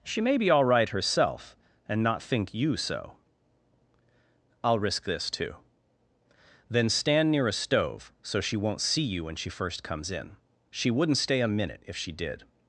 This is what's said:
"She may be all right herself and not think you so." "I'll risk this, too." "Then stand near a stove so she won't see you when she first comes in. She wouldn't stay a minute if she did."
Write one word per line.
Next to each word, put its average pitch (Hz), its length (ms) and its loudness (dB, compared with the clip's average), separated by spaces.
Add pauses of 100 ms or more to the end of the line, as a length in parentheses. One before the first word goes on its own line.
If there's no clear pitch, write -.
"She - 180 -4
may 262 160 2
be 214 120 2
all 143 160 8
right 120 240 6
herself 90 640 0 (320)
and 107 140 0
not 113 220 0
think 104 320 -2
you 113 220 0
so." - 400 -8 (1500)
"I'll 117 160 4
risk 98 260 -2
this, 82 260 -4
too." - 260 -6 (1120)
"Then 113 180 4
stand 156 440 2
near 139 160 2
a 101 40 0
stove 78 600 -2 (100)
so - 180 -4
she - 160 -4
won't 104 240 -2
see - 220 -2
you 92 220 -4
when 80 120 -8
she - 140 -8
first - 320 -6
comes 80 280 -8
in. 90 260 -8 (340)
She - 200 -2
wouldn't 139 280 2
stay 131 220 0
a 117 80 2
minute 104 380 -2
if - 100 -12
she - 160 -8
did." 78 320 -8 (240)